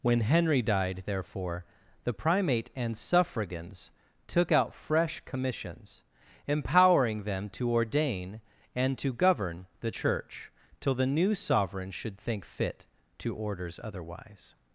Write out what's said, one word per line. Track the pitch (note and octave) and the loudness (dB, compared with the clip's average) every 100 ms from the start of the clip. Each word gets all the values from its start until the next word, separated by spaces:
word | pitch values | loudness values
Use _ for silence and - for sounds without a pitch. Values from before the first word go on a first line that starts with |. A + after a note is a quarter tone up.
When | B2 A#2+ | 4 2
Henry | G#2+ E3 E3+ C#3 | 4 4 4 2
died, | A2 G2 F#2 F#2+ | 4 2 2 -2
therefore, | F#2+ G2 - G2+ F2+ F2 - _ _ _ | -4 -4 -4 -6 -4 -4 -8 _ _ _
the | - | -4
Primate | A2+ D#3 F#3+ F3+ A#2 - | -2 0 2 2 0 -2
and | - A#2+ A2 | -4 -2 -2
suffragans | - F3 F3+ A#2 F#2+ E2+ F2 F#2 - _ _ _ - | 2 4 4 -2 -4 -4 -8 -12 -14 _ _ _ -2
took | E3+ F3 | 0 4
out | D3+ A2+ | 4 2
fresh | - - D#3 E3 - | -6 0 0 0 -4
commissions, | - C3 C3 - F#2 E2 G#2 - _ _ _ - - | -8 -4 -2 -4 -8 -10 -14 -16 _ _ _ -14 -2
empowering | D3+ B2+ F3 F#3 E3+ A#2+ G#2+ | -2 2 6 8 6 4 0
them | G2+ F#2+ G2+ | -2 -2 -4
to | - A#2+ | -4 0
ordain | A#2 A2+ C#3+ D3+ F#2+ F#2 A2 _ _ _ | 2 2 0 0 -2 -6 -12 _ _ _
and | B2+ C3 C3 | -2 0 0
to | C#3 | -2
govern | A#2+ F#3 D3 F#2 E2+ F2+ _ | 2 2 4 -2 -4 -12 _
the | A2+ | -6
Church | - C#3 F#2+ - - - _ _ - | 0 0 0 -4 -18 -18 _ _ -4
till | C#3+ | -2
the | B2 C3 | 0 2
new | C#3+ F#3+ | 2 2
sovereign | G#3 - A#2+ F#2+ G2 F#2 | 0 2 2 2 -4 -6
should | - A2+ G2 | -6 -8 -6
think | - G#2+ | -4 -4
fit | - - G2 - - _ _ - | -6 -4 -4 -4 -20 _ _ -8
to | A#2+ | -6
orders | E2+ G#2+ F#2 F2+ - | -4 -4 -4 -6 -8
otherwise. | A2+ F#2+ E2 E2+ - G#2 - _ _ | -10 -8 -10 -12 -14 -16 -16 _ _